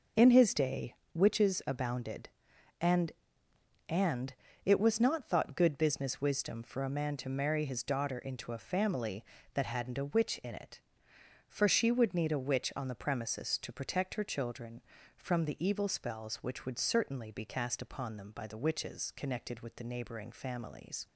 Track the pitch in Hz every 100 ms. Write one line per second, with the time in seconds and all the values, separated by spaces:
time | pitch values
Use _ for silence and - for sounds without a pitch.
0 | _ - 247 240 226 - 131 131 127 -
1 | _ 160 202 - 202 185 - 127 123 123
2 | 117 - - _ _ _ _ _ 175 180
3 | 170 - _ _ _ _ _ _ - 175
4 | 190 123 131 - - - - 202 220 214
5 | 247 311 - 165 - 135 170 139 156 -
6 | 135 - 143 139 - 117 120 131 135 143
7 | 147 143 131 135 143 156 147 127 - 139
8 | 143 127 131 127 - 117 - 180 214 143
9 | 113 98 - - - - 113 120 120 123
10 | 143 220 220 - 123 104 - - _ _
11 | _ - - - _ - 208 - 233 240
12 | 226 175 160 147 131 131 - - 131 123
13 | - 131 113 - - - - - 135 185
14 | 190 - 208 - 120 120 117 117 _ -
15 | - _ - 170 151 - 180 202 202 -
16 | 123 110 110 - 127 - - 120 - 233
17 | - 135 110 107 110 127 120 - 120 -
18 | 120 104 101 110 107 110 147 156 - -
19 | - - 139 123 - 113 113 - 120 123
20 | 120 113 104 - 131 123 98 58 - -
21 | -